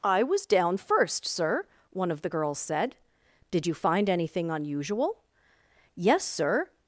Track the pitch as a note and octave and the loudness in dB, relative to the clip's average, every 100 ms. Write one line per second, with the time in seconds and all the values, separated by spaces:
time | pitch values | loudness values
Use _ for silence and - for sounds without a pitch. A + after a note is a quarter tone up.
0 | G3+ F#3 C4 G4 - F#3 F3 G3 - G#4 | 2 2 2 0 2 2 4 -2 2 2
1 | F3+ - - - D#3+ B3+ G4+ _ _ F#3+ | 2 0 -6 -2 0 0 -4 _ _ -6
2 | F3+ D3+ F3 E3 D3+ C#3+ - D3+ B3 - | -4 -4 -4 -2 -2 -4 -4 -2 -2 -6
3 | _ _ _ _ _ F3 E3+ D#3+ F3+ F3+ | _ _ _ _ _ -2 -2 0 2 2
4 | G3+ F3 E3 F#3 E3 D#3+ D3 C#3+ C#3+ G#3 | 2 2 0 -2 -2 -4 -4 -4 -4 -2
5 | D#4+ A#4 _ _ _ _ _ _ _ - | -2 -4 _ _ _ _ _ _ _ -2
6 | F3+ F4 - - D3+ A3+ F#4 _ | 2 2 0 -2 0 0 -4 _